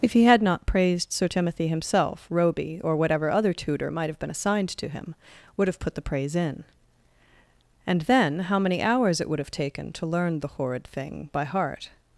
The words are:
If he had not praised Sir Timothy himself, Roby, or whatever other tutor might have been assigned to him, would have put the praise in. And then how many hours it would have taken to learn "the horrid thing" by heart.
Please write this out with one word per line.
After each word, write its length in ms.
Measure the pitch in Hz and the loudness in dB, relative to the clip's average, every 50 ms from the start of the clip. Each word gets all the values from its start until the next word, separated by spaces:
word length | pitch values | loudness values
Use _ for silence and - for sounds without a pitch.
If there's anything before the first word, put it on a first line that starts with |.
If 120 | - 226 - | 2 4 6
he 100 | 233 233 | 6 8
had 180 | 240 240 226 | 8 8 6
not 240 | 214 190 175 - - | 6 2 2 0 -2
praised 460 | - - 190 185 180 180 175 - _ | 0 2 4 4 4 2 0 -4 _
Sir 160 | - - 190 | -2 -2 -2
Timothy 420 | 175 - 185 175 170 165 - 165 | 0 2 0 0 0 0 -2 -2
himself, 580 | 160 165 160 160 - - 190 156 - - - - - | -2 -2 -2 -2 2 2 2 2 2 -4 -10 -10 -2
Roby, 500 | 170 170 170 170 165 - 147 156 160 175 | 0 2 2 2 2 0 -6 -6 -8 -4
or 140 | - 160 160 | -2 -2 0
whatever 340 | 151 160 160 156 151 156 151 | 2 2 2 0 0 0 0
other 220 | - 208 220 196 | 0 2 2 0
tutor 400 | 170 - - - 147 139 135 147 | -2 -2 -2 -4 -2 -2 -2 -4
might 160 | 151 165 165 | -4 -4 -4
have 100 | 156 156 | -6 -6
been 120 | _ 160 147 | _ -8 -8
assigned 400 | 156 - - 202 208 208 190 175 | -8 -4 -2 0 0 0 -2 -4
to 180 | - - - - | -6 -8 -10 -8
him, 280 | 139 - - 170 156 _ _ - - - - - _ | -10 -10 -12 -12 -14 _ _ -20 -20 -20 -20 -12 _
would 100 | - 196 | 0 0
have 140 | 185 180 - | 0 0 -2
put 160 | - 151 - | -6 -6 -6
the 40 | 156 | -6
praise 360 | - - 156 135 135 143 156 | -6 -4 -4 -4 -4 -2 -2
in. 280 | 175 175 151 127 - 139 _ _ _ _ _ _ _ _ _ _ _ _ _ _ _ _ _ _ _ _ _ _ _ _ | -2 -2 -2 -4 -8 -14 _ _ _ _ _ _ _ _ _ _ _ _ _ _ _ _ _ _ _ _ _ _ _ _
And 180 | - 180 175 | -2 0 0
then 380 | 156 - 254 262 202 147 143 175 | 4 4 4 6 4 2 0 -2
how 200 | 185 175 202 196 | -2 0 0 2
many 200 | 196 185 180 - | 2 2 0 2
hours 400 | - 214 240 262 247 196 165 160 | 2 0 2 2 2 2 2 0
it 80 | - - | 0 -2
would 120 | 156 147 | -2 -4
have 100 | 139 - | -4 -6
taken 420 | - - 147 143 _ - 143 - 160 | -4 -4 -4 -4 _ -8 -12 -10 -8
to 120 | - 180 | -8 -6
learn 320 | 160 165 175 175 175 165 151 | -2 -2 0 0 0 -2 -4
"the 100 | 143 139 | -6 -8
horrid 380 | - - 135 127 127 131 143 | -6 -6 -4 -4 -4 -6 -8
thing" 440 | - - 139 135 151 - - 151 147 | -10 -10 -10 -8 -8 -10 -12 -14 -6
by 120 | - 143 147 | -6 -6 -4
heart. 460 | 131 165 190 175 139 - - - - - _ _ _ _ | -2 -2 -2 -2 -2 -4 -10 -14 -20 -20 _ _ _ _